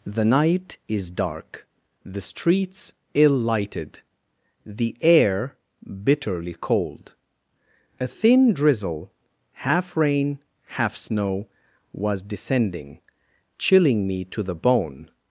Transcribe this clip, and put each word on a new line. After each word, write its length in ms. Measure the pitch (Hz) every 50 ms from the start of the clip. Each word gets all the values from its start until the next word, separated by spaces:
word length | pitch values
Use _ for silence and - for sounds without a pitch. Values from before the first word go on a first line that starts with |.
| _
The 200 | 104 101 113 107
night 540 | 110 123 143 156 165 180 185 185 - - _ _
is 240 | - 110 104 92 85
dark, 560 | 90 95 98 82 78 80 - _ - - _ _ _ _ _ _ _ _ _
the 180 | 95 95 101
streets 720 | - - - - - 170 185 196 190 185 - - - - _ _ _ _ _
ill 200 | 143 151 147 143
lighted, 680 | 127 113 117 113 107 104 101 - 90 78 76 - - _ _ _ _ _ _ _ _ _ _ _ _ _
the 320 | 107 104 113 120 113 - _
air 560 | - 160 170 151 120 101 95 95 117 143 _ _ _ _ _ _ - - 101 95 101
bitterly 520 | 131 147 143 - 107 92 85 85 87 87 _
cold. 540 | - - 120 104 90 78 73 - - - _ _ _ _ _ _ _ _ _ _ _ _ _ _ _ _ _ _
A 80 | 127
thin 440 | 123 - - - 226 254 262 262 247
drizzle, 600 | 180 139 147 151 131 107 101 87 80 78 87 - _ _ _ _ _ _ _ _ _
half 420 | - - 131 147 175 180 - -
rain, 440 | 165 156 147 143 143 139 143 143 139 _ _ _ _ _
half 320 | _ - - 120 107 -
snow, 520 | - - - 117 104 101 98 95 98 110 _ _ _ _ _ _ _ _ _ -
was 300 | - 101 104 101 95 95
descending, 760 | 101 107 - - - 135 127 117 98 90 80 71 71 73 - _ _ _ _ _ _ _ _ _ _ _ -
chilling 480 | - - 190 190 180 147 117 104 98
me 180 | 95 95 92 92
to 160 | - - -
the 140 | 98 90 87
bone. 560 | 80 - 123 127 113 87 76 67 69 80 _ _ _ _ _